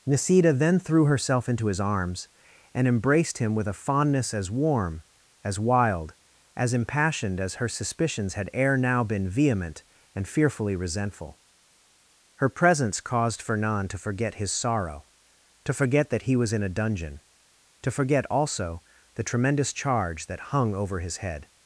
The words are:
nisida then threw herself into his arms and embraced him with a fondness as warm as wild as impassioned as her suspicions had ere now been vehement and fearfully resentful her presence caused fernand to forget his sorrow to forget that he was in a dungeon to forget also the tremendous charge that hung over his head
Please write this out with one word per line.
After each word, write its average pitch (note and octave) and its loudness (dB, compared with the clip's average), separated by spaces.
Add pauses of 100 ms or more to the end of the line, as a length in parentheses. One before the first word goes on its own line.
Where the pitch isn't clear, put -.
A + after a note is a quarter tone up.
nisida E3 6
then D#3+ 4
threw D#3+ 4
herself C3 2
into A#2 0
his G2 0
arms F#2+ -2 (460)
and B2+ 2
embraced B2+ 2
him A2 0
with A2 0
a G2+ -4
fondness C#3 0
as G2 -4
warm A2 0 (400)
as G2 -4
wild G#2+ 2 (400)
as A#2+ 0
impassioned B2 0
as F#2+ -4
her A#2+ -4
suspicions A2 -4
had G2 -6
ere C3+ 2
now B2+ 2
been G2+ -2
vehement G2 0 (320)
and F#2+ -4
fearfully A2+ 0
resentful F2+ -6 (1000)
her C3+ 0
presence C#3+ 2
caused A#2 -2
fernand G#2+ -2
to G2 -10
forget G#2 -4
his G2 -4
sorrow F#2+ -4 (580)
to - -2
forget C#3+ 2
that A2+ -2
he C3 2
was A#2 2
in G#2 0
a G2 -2
dungeon F2+ -4 (600)
to - -2
forget C#3 0
also G2+ -2 (340)
the A2+ -4
tremendous C3+ 0
charge F#2 -2
that - -12
hung B2 0
over F#2+ -2
his F2 -6
head D#2+ -8 (180)